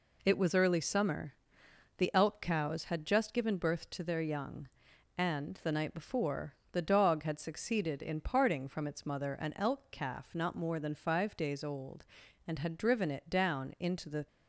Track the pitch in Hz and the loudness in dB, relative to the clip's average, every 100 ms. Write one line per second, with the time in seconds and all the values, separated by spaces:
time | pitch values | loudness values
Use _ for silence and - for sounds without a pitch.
0 | _ _ 190 196 180 185 185 170 - 202 | _ _ 2 2 4 4 4 4 2 0
1 | 208 156 156 _ _ _ - - _ - | 0 -2 -6 _ _ _ -20 -20 _ -2
2 | 185 190 208 - - 160 151 160 - 165 | 2 4 4 2 -2 0 0 -4 -4 -4
3 | 156 208 220 240 226 185 165 170 - - | 2 2 2 -2 0 2 0 0 -4 -8
4 | 165 165 160 147 135 - 143 _ - - | -4 -2 -2 -2 -6 -10 -14 _ -20 -20
5 | _ - 180 147 147 190 160 151 156 165 | _ -2 0 0 -4 -4 -2 0 -2 -6
6 | - 254 165 143 151 _ _ 180 160 202 | -4 0 0 -2 -6 _ _ -4 4 6
7 | 190 156 156 151 - 147 - 226 165 143 | 6 4 0 -4 -8 -10 -2 0 0 -4
8 | - 156 - 254 262 143 135 - 147 - | -4 -4 0 4 4 2 -4 -4 -4 -6
9 | 151 139 139 139 151 - 208 - _ - | -6 -4 -4 -4 -6 0 0 -2 _ -6
10 | 139 - - 165 160 - 165 165 151 151 | -6 -6 -8 -4 -4 -2 -4 -2 -4 -4
11 | - 165 208 - 151 139 147 139 135 - | -2 0 0 -2 -4 -2 -6 -6 -8 -14
12 | - - - _ - 160 165 165 220 240 | -18 -20 -20 _ -6 -2 -2 0 2 2
13 | 170 139 - 185 185 139 131 - 175 180 | 0 -2 -2 2 2 0 -4 -4 -4 -4
14 | 156 151 147 _ | -4 -6 -6 _